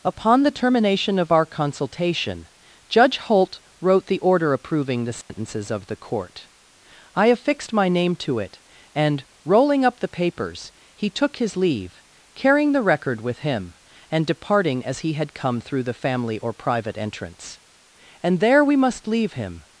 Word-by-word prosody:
"Upon 225 +8 +3
the 295 - +4
termination 210 -7 +2
of 170 -2 -1
our 160 -1 +6
consultation, 145 - -4 0.4
Judge 250 +4 +6
Holt 195 -5 +1 0.2
wrote 185 +1 +3
the 190 -2 -1
order 180 -4 +3
approving 135 -3 -2
the 120 - -5
sentences 105 -1 -10
of 105 -3 -6
the - - -7
Court. - - -9 0.7
I 205 +4 +5
affixed 250 +5 +1
my 205 -4 +3
name 175 0 +2
to 135 -8 -3
it, 100 - -9 0.4
and, 145 -2 0 0.2
rolling 260 - +5
up 245 0 +2
the 190 - -3
papers, 175 0 -5 0.2
he 210 - -3
took 285 +7 -1
his 225 -7 -3
leave, 130 - -2 0.3
carrying 285 +3 +4
the 280 -2 +2
record 140 - +1
with 125 0 -5
him, 110 - -4 0.3
and 160 0 0
departing 165 -5 0
as 130 0 -5
he 160 -2 -3
had 150 -1 -5
come 125 -4 -3
through 130 +2 -4
the 125 0 -4
family 120 -4 -3
or 115 +1 -5
private 115 -2 -3
entrance." 105 -4 -10 0.6
And 180 +1 +2
there 265 +7 +7
we 290 0 +4
must 260 -5 +1
leave 220 -5 -1
him. 95 - -10
165 Hz, 165 wpm, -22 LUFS, -, 0.7 s, there